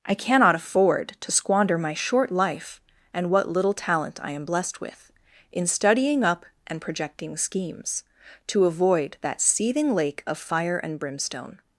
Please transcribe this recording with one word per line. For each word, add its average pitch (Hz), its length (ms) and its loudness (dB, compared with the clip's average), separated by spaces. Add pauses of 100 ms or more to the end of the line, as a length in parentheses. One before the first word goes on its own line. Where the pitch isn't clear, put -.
I 196 100 0
cannot 226 400 6
afford 165 640 2
to - 100 -8
squander 196 460 2
my 160 160 -4
short 247 380 0
life 180 500 -2 (320)
and 180 160 -2
what 196 200 4
little 185 240 2
talent - 480 -2
I - 100 -8
am 147 140 -8
blessed 175 340 -4
with - 320 -14 (400)
in 180 140 -2
studying 262 580 2
up 170 220 0 (220)
and 160 140 -8
projecting 156 540 -8
schemes - 680 -6 (440)
to 190 180 4
avoid 175 560 2
that - 200 -4
seething 254 520 2
lake 147 320 0
of 151 120 -4
fire 170 400 -2
and 156 220 -6
brimstone. 139 600 -8 (180)